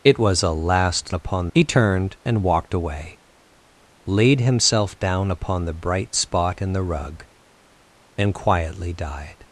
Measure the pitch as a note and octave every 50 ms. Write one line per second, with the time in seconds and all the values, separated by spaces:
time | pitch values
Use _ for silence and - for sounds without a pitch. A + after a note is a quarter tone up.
0 | _ C#3+ C3 - A2+ G2+ F#2+ - - F2 D#2+ D#2 E2 F2 F2+ F#2 F#2 F2+ F2 -
1 | - - F#2+ F2 - - G2 F#2 F2 E2+ - - E3 - - C3+ A2+ G2+ F#2+ F#2
2 | F#2+ F#2+ - _ _ C3 A#2 G#2+ F#2+ F#2 E2+ D#2+ - - - F2+ E2 E2 D2+ D2
3 | D2+ - - _ _ _ _ _ _ _ _ _ _ _ _ _ _ _ _ _
4 | _ F2+ G2 G#2 A2 B2+ C#3+ C3 A#2 B2+ B2 A#2+ - - - A2 G#2 F#2+ - _
5 | - F#2+ F#2 F#2 G2 G2 F#2 - - - F#2+ F2+ F2 E2 D#2+ E2 E2+ F2 F2+ F#2+
6 | G2+ - - - - - - F2+ E2+ F2+ - - G2+ F#2+ F#2+ F#2+ F#2+ F2 E2 D2+
7 | C#2 C#2 D#2+ - - _ _ _ _ _ _ _ _ _ _ _ _ _ _ _
8 | _ _ _ - G2+ G2+ F#2+ - - G#2+ F#2+ F2 E2 D#2+ - F#2+ F2 E2+ E2+ -
9 | E2+ D2+ C#2+ C#2+ D2+ D#2+ - _ - _